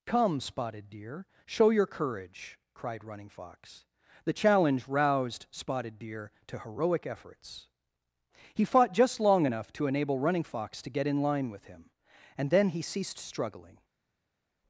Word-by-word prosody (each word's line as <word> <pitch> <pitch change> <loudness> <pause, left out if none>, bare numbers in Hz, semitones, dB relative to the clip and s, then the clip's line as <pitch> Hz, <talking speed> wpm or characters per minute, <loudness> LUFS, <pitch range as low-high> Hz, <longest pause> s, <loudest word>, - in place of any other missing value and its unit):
"Come, 225 - +2
Spotted 110 -4 -7
Deer, 115 - -13 0.2
show 220 -1 +5
your 205 -3 +4
courage!" 105 - -7 0.2
cried 115 -3 -9
Running 105 -2 -14
Fox. - - -18 0.4
The 160 - 0
challenge 160 - +4
roused 135 -4 +1
Spotted 120 -6 -7
Deer 110 -2 -11 0.2
to - - -10
heroic 155 +9 -2
efforts. - - -13 0.9
He 215 - +2
fought 250 +1 +5
just 250 +4 +4
long 195 -7 +5
enough 110 -5 -3
to 150 - -2
enable 140 0 -1
Running 165 +4 0
Fox 105 -7 -8
to - - -10
get 140 0 -2
in 145 0 0
line 145 -3 0
with 100 -2 -15
him, 85 -2 -22 0.5
and 140 +1 -2
then 195 +4 +5
he 170 -1 -5
ceased 190 +3 -5
struggling. - - -8
140 Hz, 150 wpm, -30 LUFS, 110-180 Hz, 0.9 s, show